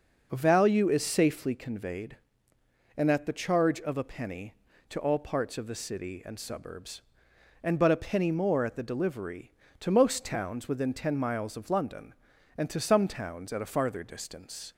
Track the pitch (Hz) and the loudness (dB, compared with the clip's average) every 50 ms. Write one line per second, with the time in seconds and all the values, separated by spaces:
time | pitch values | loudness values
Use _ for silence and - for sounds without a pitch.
0 | _ _ _ _ _ _ 123 131 143 160 170 185 202 208 208 208 202 170 147 147 | _ _ _ _ _ _ -6 2 6 6 8 8 8 6 6 4 4 4 4 2
1 | - - - - 165 151 147 - - 135 123 - - 127 113 101 98 90 87 92 | 0 0 4 4 4 4 4 0 -4 -4 -4 -2 -6 -8 -8 -6 -6 -6 -6 -6
2 | 107 120 131 _ _ _ _ _ _ _ _ _ _ _ _ _ _ _ _ - | -8 -10 -14 _ _ _ _ _ _ _ _ _ _ _ _ _ _ _ _ 0
3 | 151 151 147 147 147 160 147 - - - 180 170 165 165 156 - - 151 135 139 | 2 2 2 2 0 -4 -6 -6 -2 2 2 4 4 4 2 0 -4 -4 -4 -4
4 | 131 - - - 123 101 90 90 101 107 _ _ _ _ _ _ _ _ - - | -6 -6 -8 -8 -8 -6 -6 -8 -10 -14 _ _ _ _ _ _ _ _ -8 -2
5 | - 143 147 147 147 - - 139 117 - - - 113 110 113 - - - 107 95 | 0 2 0 0 0 -2 -2 -2 -2 -2 -4 -10 -8 -8 -8 -8 -6 -6 -6 -6
6 | 90 90 92 90 - 101 110 107 - - - - - 87 87 90 95 - - - | -6 -8 -8 -10 -10 -12 -12 -10 -10 -10 -10 -10 -10 -12 -14 -12 -12 -14 -16 -16
7 | _ _ _ _ _ _ _ _ _ _ _ _ - 170 170 151 170 160 160 160 | _ _ _ _ _ _ _ _ _ _ _ _ -2 -2 2 4 6 6 6 4
8 | - - - 202 180 170 160 165 185 202 170 135 120 113 - - 120 - 123 131 | 0 -2 0 2 2 2 2 0 2 2 2 2 2 0 -2 -6 -6 -6 -2 -2
9 | 175 185 135 117 95 87 87 92 - - _ _ _ _ _ _ - 180 185 233 | -2 -2 -2 -4 -6 -6 -8 -10 -14 -18 _ _ _ _ _ _ -2 4 6 6
10 | 269 - - - - - - 113 98 90 110 123 - - 139 127 135 131 127 - | 6 6 4 -4 -6 -4 -4 -4 -4 -4 -6 -8 -4 -4 -2 -2 0 -2 -2 -2
11 | - 156 147 139 131 120 120 113 107 110 - 117 107 - 180 196 156 110 - - | -2 -2 0 0 0 -2 -2 -2 -4 -6 -8 -10 -4 0 0 0 0 -2 -6 -12
12 | - - - _ _ _ _ _ _ _ _ - 156 151 - 165 - - 220 214 | -14 -16 -20 _ _ _ _ _ _ _ _ -4 -4 -2 -2 -4 4 4 6 6
13 | 202 185 - - 107 85 85 85 92 98 117 104 104 - - 147 131 123 107 90 | 6 2 -2 -6 -8 -6 -8 -10 -8 -6 -6 -6 -6 -2 0 0 0 0 -2 -6
14 | 85 - 80 - - - - 85 92 - - - - - _ | -8 -8 -12 -14 -12 -12 -14 -16 -14 -14 -14 -14 -14 -14 _